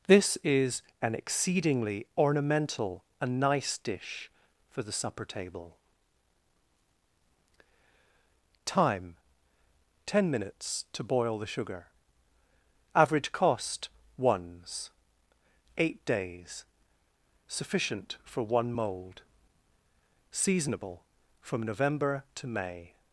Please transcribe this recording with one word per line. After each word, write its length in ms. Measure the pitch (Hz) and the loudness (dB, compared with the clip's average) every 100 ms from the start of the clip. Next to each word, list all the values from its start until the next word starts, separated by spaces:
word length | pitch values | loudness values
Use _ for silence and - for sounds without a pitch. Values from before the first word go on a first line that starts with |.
| - | 10
This 300 | 202 - - | 8 8 -2
is 380 | 165 139 131 - - _ | 2 2 2 -2 -12 _
an 120 | 117 | -2
exceedingly 920 | 110 - - - 180 160 131 107 101 - - | -2 -4 -2 0 2 2 2 0 -4 -4 2
ornamental 840 | 143 147 143 151 151 - 104 87 _ _ | 4 4 2 2 0 -2 -4 -6 _ _
and 180 | 127 127 | -2 2
nice 380 | 139 143 - - | 2 2 -2 -6
dish 520 | - 92 - - - _ _ _ _ | -6 -6 -8 -14 -14 _ _ _ _
for 100 | - | -10
the 100 | 104 | -6
supper 340 | - 123 - | -6 -6 -8
table. 500 | 107 - 90 87 85 _ _ _ _ _ _ _ _ _ _ _ _ _ _ _ _ _ _ _ - _ _ _ _ _ _ _ _ _ | -10 -8 -10 -12 -14 _ _ _ _ _ _ _ _ _ _ _ _ _ _ _ _ _ _ _ -20 _ _ _ _ _ _ _ _ _
Time. 480 | - 196 151 98 90 85 _ _ _ _ _ _ _ _ | 0 4 4 2 -6 -18 _ _ _ _ _ _ _ _
Ten 260 | - 208 185 | 0 2 2
minutes 540 | 127 98 - - - - | 0 -4 -10 -8 -8 -8
to 100 | - | -10
boil 340 | 117 127 117 107 | -2 0 0 -2
the 80 | |
sugar. 400 | 107 - 107 90 - _ _ _ _ _ _ _ _ _ _ | -6 -6 -6 -10 -14 _ _ _ _ _ _ _ _ _ _
Average 360 | 170 156 151 - | 6 6 4 -2
cost, 580 | - 180 123 - - - _ _ - | 2 2 2 -4 -8 -12 _ _ 2
ones. 720 | 127 98 87 87 90 - - _ _ _ _ _ _ _ _ - | 2 2 -2 -16 -14 -12 -12 _ _ _ _ _ _ _ _ 0
Eight 260 | 165 - | 0 0
days. 600 | - 110 92 87 90 - - _ _ _ _ _ _ _ _ | -2 -2 -2 -10 -14 -16 -18 _ _ _ _ _ _ _ _
Sufficient 720 | - - 190 - 104 - - | -10 -4 -2 -2 -6 -8 -16
for 180 | - - | -8 -6
one 320 | 107 117 120 | 0 0 0
mould. 520 | 117 107 92 92 92 _ _ _ _ _ _ _ _ _ _ _ | -2 -4 -6 -12 -18 _ _ _ _ _ _ _ _ _ _ _
Seasonable 720 | - - 185 139 101 98 87 _ _ _ _ | -2 2 2 0 -4 -6 -14 _ _ _ _
from 200 | - 123 | -6 -4
November 640 | 110 104 143 147 143 139 - | -4 0 0 2 -2 -2 -8
to 120 | - 131 | -12 -6
May. 460 | 110 92 87 87 _ _ | -4 -4 -10 -16 _ _